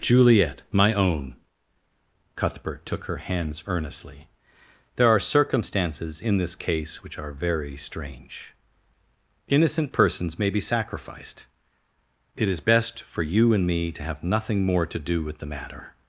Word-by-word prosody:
"Juliet, 120 Hz, -6 st, +6 dB
my 100 Hz, +2 st, +5 dB
own," 85 Hz, -10 st, 0 dB, 1.0 s
Cuthbert -, -, -4 dB
took -, -, -5 dB
her -, -, -4 dB
hands 85 Hz, -5 st, -4 dB
earnestly, 85 Hz, -6 st, -6 dB, 0.7 s
"there 120 Hz, -, +5 dB
are 110 Hz, -2 st, +6 dB
circumstances 90 Hz, -, +1 dB
in 105 Hz, -3 st, +1 dB
this 90 Hz, -1 st, -2 dB
case 80 Hz, -4 st, -4 dB
which -, -, -12 dB
are 75 Hz, -1 st, -7 dB
very 75 Hz, -1 st, -3 dB
strange. 75 Hz, -, -9 dB, 0.9 s
Innocent 155 Hz, 0 st, +3 dB
persons 85 Hz, 0 st, +1 dB
may 100 Hz, -1 st, +2 dB
be 105 Hz, 0 st, -1 dB
sacrificed. 115 Hz, +1 st, -5 dB, 0.9 s
It 105 Hz, -, 0 dB
is 90 Hz, -5 st, -2 dB
best 115 Hz, +4 st, +3 dB
for -, -, -4 dB
you 110 Hz, +9 st, +4 dB
and 95 Hz, -4 st, +2 dB
me 85 Hz, -1 st, -1 dB
to 75 Hz, -, -9 dB
have 75 Hz, 0 st, -7 dB
nothing 105 Hz, +1 st, 0 dB
more 90 Hz, -2 st, +2 dB
to -, -, -6 dB
do 85 Hz, +2 st, -2 dB
with 75 Hz, 0 st, -8 dB
the -, -, -10 dB
matter. 75 Hz, -2 st, -10 dB
90 Hz, 145 wpm, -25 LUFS, 80-110 Hz, 1.0 s, Juliet